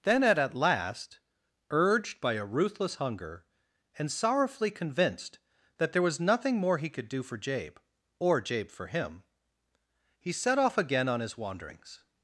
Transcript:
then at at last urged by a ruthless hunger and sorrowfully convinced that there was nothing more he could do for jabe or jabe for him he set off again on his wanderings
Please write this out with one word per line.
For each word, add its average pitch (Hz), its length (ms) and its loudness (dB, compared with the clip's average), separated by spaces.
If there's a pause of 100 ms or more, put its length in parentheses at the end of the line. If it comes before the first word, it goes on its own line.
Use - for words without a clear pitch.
then 254 200 4
at 208 160 6
at 139 160 0
last 120 640 -2 (500)
urged 196 500 0
by 123 140 0
a 104 120 -4
ruthless 175 500 -2
hunger 90 500 -6 (520)
and 151 140 -4
sorrowfully 254 600 0
convinced 156 680 -2 (380)
that 160 160 0
there 180 80 4
was 170 180 2
nothing 240 380 2
more 180 200 2
he 151 120 -4
could 117 200 -8
do 131 140 -4
for 123 140 -8
jabe 117 400 -6 (420)
or 175 220 4
jabe 107 280 -4
for - 180 -12
him 85 360 -6 (960)
he 175 140 -8
set 254 260 2
off 262 200 4
again 131 300 2
on 120 120 0
his 113 180 -6
wanderings 92 680 -10 (200)